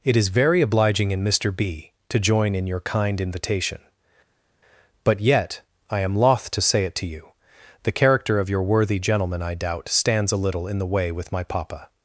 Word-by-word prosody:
It 130 -4 +3
is 105 -4 +3
very 150 - +4
obliging 110 -5 +2
in 95 0 -3
Mister 105 0 +2
B 90 -5 -6 0.2
to - - +1
join 105 -1 +2
in 95 0 -3
your 90 -1 -4
kind 100 0 -2
invitation: 90 +1 -3 1.2
but 105 -2 +2
yet 135 +6 +2 0.3
I 105 -2 -1
am 95 +1 -2
loth 125 +1 +3
to 105 - -1
say 100 -1 +4
it - - -10
to 95 - -3
you 80 -1 -13 0.5
the - - -1
character 130 -5 +3
of 100 -1 -2
your 95 -1 -1
worthy 105 0 +1
gentleman, 95 -3 -1
I 85 0 -5
doubt, 85 -1 -6
stands 105 -4 +3
a 100 - -1
little 95 -2 -3
in 100 0 -5
the 95 - -3
way 90 -2 -1
with 85 +2 -9
my 90 -2 -4
papa. 85 - -8
100 Hz, 200 wpm, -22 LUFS, 95-110 Hz, 1.2 s, very